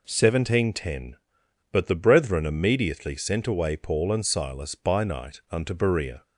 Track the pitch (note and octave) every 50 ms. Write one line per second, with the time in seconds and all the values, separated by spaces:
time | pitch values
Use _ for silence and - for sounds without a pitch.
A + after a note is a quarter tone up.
0 | _ - - - - A2 A#2 C3 B2+ - A#2 A#2+ A#2 A2+ G#2 - - F2+ D2 C2
1 | B1 B1+ C#2 _ _ _ _ _ _ _ _ _ _ _ - G2 F2 - F#2+ E2
2 | - A2 C3 E3+ D3 A2 F#2 D#2+ D#2 D2+ D2+ D#2 E2+ G#2 B2+ C3+ A2 F2 C#2+ -
3 | - D2+ C#2 - - - G2 A#2 A2 B2 G#2 F2 E2 D#2 D#2 - - - E2 D2+
4 | E2+ F#2+ G#2+ A2 G#2 - - F#2 C#2+ C2+ C2+ C#2 C#2 - - _ _ F2+ F2+ G2+
5 | G#2+ G2+ D#2 B1+ B1 C#2+ - - _ _ - E2 D#2+ - F#2 E2 G2+ F#2+ F2+ E2
6 | C#2+ B1+ B1 B1+ _ _ _